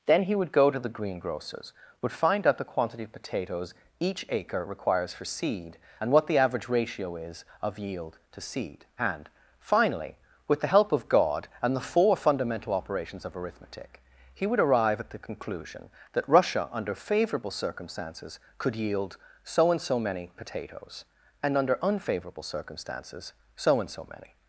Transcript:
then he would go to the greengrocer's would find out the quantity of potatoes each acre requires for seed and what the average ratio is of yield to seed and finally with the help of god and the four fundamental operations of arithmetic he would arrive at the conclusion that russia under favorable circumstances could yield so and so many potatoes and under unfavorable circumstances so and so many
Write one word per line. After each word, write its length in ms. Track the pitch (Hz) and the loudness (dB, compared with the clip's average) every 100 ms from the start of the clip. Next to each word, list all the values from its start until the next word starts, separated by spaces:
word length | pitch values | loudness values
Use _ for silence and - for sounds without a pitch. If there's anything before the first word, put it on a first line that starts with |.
| - | 6
then 160 | 165 | 4
he 120 | 185 | 6
would 160 | 208 170 | 0 2
go 200 | 147 139 | 6 6
to 80 | 135 | 4
the 100 | 120 | -6
greengrocer's 840 | - 101 90 87 76 - - - _ - _ | -4 -4 -4 -4 -6 -8 -14 -14 _ -20 _
would 100 | 127 | -6
find 360 | - 165 202 160 | 2 2 4 2
out 100 | - | 2
the 80 | |
quantity 380 | 135 - 117 117 | -4 -2 -2 -4
of 80 | 110 | -12
potatoes 640 | - - 104 90 87 90 - _ _ | -12 -4 -4 -2 -6 -6 -12 _ _
each 260 | 180 180 - | -4 -4 -4
acre 360 | 117 90 98 | -6 -4 -6
requires 480 | 90 98 - 92 87 | -6 -4 0 0 -2
for 120 | - | -8
seed 520 | 92 - 165 104 85 - - - | -10 -6 -4 -4 -8 -16 -20 -6
and 120 | 113 | 4
what 160 | 143 151 | 4 6
the 100 | 147 | 4
average 300 | 131 120 120 | 4 0 0
ratio 480 | 123 113 - 92 85 | 0 0 -6 -8 -6
is 280 | 82 85 - - | -10 -12 -18 -8
of 180 | 104 101 | -6 -6
yield 400 | 101 92 80 - _ | -8 -6 -10 -14 _
to 80 | - | -16
seed 460 | - 135 87 69 - - | -8 -6 -8 -10 -20 -4
and 300 | 113 78 73 _ _ _ | -4 -4 -12 _ _ _
finally 580 | - 214 214 92 71 - _ _ - | 2 2 4 0 -8 -12 _ _ 0
with 140 | 147 | 0
the 120 | 139 | 6
help 220 | 196 208 | 6 6
of 160 | 139 - | 0 4
god 400 | 113 80 73 - - | 4 4 0 -8 -2
and 140 | 123 131 | 0 0
the 100 | - | 0
four 300 | 170 202 185 | 4 4 4
fundamental 580 | 156 139 120 110 - | 2 2 -2 -4 -2
operations 520 | 95 - 98 82 95 | -4 -2 -6 -4 -10
of 120 | 92 90 | -10 -8
arithmetic 680 | 87 - - - - - _ _ - | -10 -10 -18 -16 -16 -20 _ _ -20
he 140 | - 196 | -6 0
would 120 | 233 | 2
arrive 400 | 156 123 110 107 | 6 6 4 0
at 120 | - | -4
the 80 | - | -12
conclusion 680 | - 107 - 90 76 - - - - | -10 -10 -6 -6 -8 -14 -18 -20 -4
that 160 | - 127 | -4 6
russia 400 | 160 180 - 87 | 6 6 -2 -2
under 200 | 120 104 | -4 -4
favorable 600 | 95 - 208 220 135 104 | -6 -2 0 0 -2 -6
circumstances 880 | - 92 - 87 - 82 82 82 - _ _ | -4 -6 -6 -10 -8 -10 -10 -14 -16 _ _
could 160 | 135 | -4
yield 420 | 110 107 101 98 - - - | -2 -2 -2 -4 -10 -20 -20
so 260 | - - 170 | -2 4 4
and 100 | 170 | 4
so 180 | - 123 | 0 0
many 320 | 107 92 87 - | 0 -4 -8 -14
potatoes 680 | - 85 - - - - - _ _ _ | -10 -8 -8 -14 -14 -18 -18 _ _ _
and 160 | 147 139 | 0 2
under 220 | 131 127 | 2 2
unfavorable 600 | 185 208 - 95 87 - | 2 0 -2 -2 -4 -12
circumstances 920 | - 87 - 80 - 64 - - - _ _ | -8 -8 -8 -12 -8 -10 -10 -14 -14 _ _
so 240 | - - 131 | -2 2 2
and 100 | 95 | 0
so 180 | - - | -10 -12
many 240 | - - _ | -16 -18 _